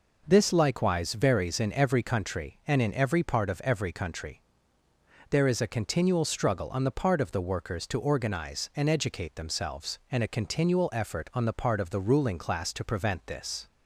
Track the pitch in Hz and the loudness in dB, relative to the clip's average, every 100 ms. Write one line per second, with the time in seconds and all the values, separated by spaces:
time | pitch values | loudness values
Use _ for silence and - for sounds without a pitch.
0 | _ _ - 196 - 170 147 - 110 87 | _ _ 6 6 6 4 4 2 0 0
1 | 87 107 139 117 87 - 107 113 139 131 | -2 2 4 4 2 0 -2 2 2 2
2 | - 117 92 90 71 - - 139 110 123 | 2 -2 -2 -6 -8 -12 0 2 2 0
3 | 135 170 165 117 101 90 131 110 95 - | 0 0 2 0 0 -2 -2 -2 -2 -4
4 | 92 - 76 - _ _ _ _ _ _ | -6 -6 -12 -14 _ _ _ _ _ _
5 | _ - - 143 135 117 113 123 104 175 | _ -20 0 2 4 2 0 -2 -2 2
6 | 180 175 151 - 143 95 78 131 131 - | 2 2 0 0 0 0 -4 0 0 2
7 | 190 175 117 98 90 92 - 85 - 123 | 2 2 0 -2 0 -2 -2 -8 -4 -2
8 | 143 143 110 90 76 123 - - 147 156 | 0 0 0 -4 -6 -8 -8 -2 0 2
9 | 120 - 85 - 80 - 80 69 - - | -2 -4 -8 -8 -6 -4 -4 -6 -10 -12
10 | _ 127 110 - 104 - 170 180 175 117 | _ -2 -2 -2 -4 0 2 2 0 -2
11 | 107 80 - 123 113 - 127 104 90 101 | -4 -6 -6 -2 -2 0 0 0 -2 -2
12 | 95 143 131 85 - 85 90 - - 104 | 2 4 2 -2 -4 -4 -4 -8 -6 -2
13 | 110 90 - 82 - - - _ | 0 -2 -6 -10 -8 -10 -12 _